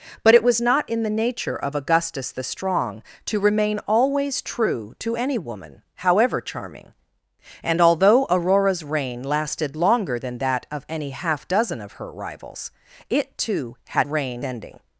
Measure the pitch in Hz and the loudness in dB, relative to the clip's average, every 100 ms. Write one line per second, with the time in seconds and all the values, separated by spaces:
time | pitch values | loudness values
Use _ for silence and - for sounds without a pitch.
0 | - - 220 233 247 233 240 269 - 226 | -20 0 6 6 6 2 2 2 0 -2
1 | 220 214 233 247 - 127 143 143 139 170 | -2 0 -2 -2 -6 -4 -2 -4 2 2
2 | - 139 127 - 131 - 190 180 120 104 | 2 -8 -8 -8 -8 -6 -2 0 -2 -6
3 | - - - 208 202 208 214 214 - 220 | -16 -14 -4 2 2 2 0 -2 0 2
4 | 277 277 285 - - - 208 127 107 - | 2 0 -2 -4 -8 -2 0 0 -6 -8
5 | 226 233 - 254 131 104 80 67 _ - | -4 -2 -2 -2 -4 -10 -12 -18 _ -4
6 | 185 185 240 151 - 127 95 73 50 _ | 2 4 4 0 -4 -10 -10 -12 -18 _
7 | _ _ _ _ - - 170 165 170 165 | _ _ _ _ -20 -10 -2 4 6 6
8 | 196 240 262 180 170 196 196 180 147 151 | 6 6 4 2 4 4 2 0 -2 -2
9 | 131 120 135 147 151 - 143 151 175 240 | -2 -6 -2 -2 -2 -4 -4 0 2 2
10 | 175 120 123 123 131 127 - 151 - 160 | 0 -4 -4 -2 -2 -2 -4 -10 -6 -6
11 | 143 131 170 151 - 190 220 135 104 - | -6 -4 -4 -4 0 0 0 -4 -8 -10
12 | 98 80 95 76 57 50 - _ _ - | -10 -8 -10 -10 -14 -14 -16 _ _ -20
13 | - 269 - - - 185 120 123 _ 151 | -4 -2 -2 -6 -4 -2 -4 -10 _ -2
14 | 135 151 131 120 127 123 85 - _ | 0 -2 -2 -4 -6 -6 -10 -16 _